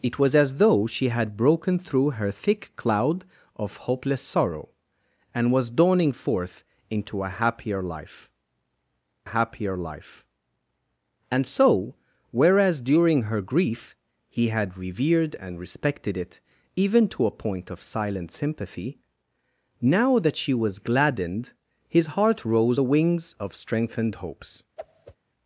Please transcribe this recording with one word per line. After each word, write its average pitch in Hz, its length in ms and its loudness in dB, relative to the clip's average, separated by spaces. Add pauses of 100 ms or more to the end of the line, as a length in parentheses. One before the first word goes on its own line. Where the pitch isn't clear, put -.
It 123 140 -2
was 139 180 4
as 143 200 4
though 143 320 4
she 127 220 -2
had 113 280 -2
broken 165 400 2
through 143 340 0
her 104 200 -2
thick - 440 -4
cloud 120 500 0 (300)
of 104 220 -6
hopeless 131 440 -2
sorrow, 90 480 -2 (640)
and 120 180 0
was 127 180 2
dawning 165 420 2
forth 98 520 -4 (260)
into 104 340 -4
a 95 60 -4
happier 104 540 -2
life 82 460 -10 (920)
happier 107 540 -4
life. 80 460 -10 (1080)
And 131 140 0
so, 127 500 2 (360)
whereas 175 500 2
during 151 420 4
her 107 180 -2
grief, 120 540 -2 (340)
he 117 200 0
had 101 280 -4
revered 143 580 -2
and 90 240 -10
respected 98 560 -4
it 87 240 -8 (360)
even 202 320 4
to - 180 0
a 104 60 2
point 95 400 -6
of 87 100 -10
silent 101 500 -4
sympathy, 135 680 -6 (840)
now 220 380 4
that 160 160 0
she - 180 -2
was 110 240 -2
gladdened, 117 720 0 (380)
his 165 180 2
heart 214 380 0
rose 113 340 4
the 139 80 2
wings 160 560 2
of 101 160 -8
strengthened 113 640 -2
hopes. - 460 -12 (840)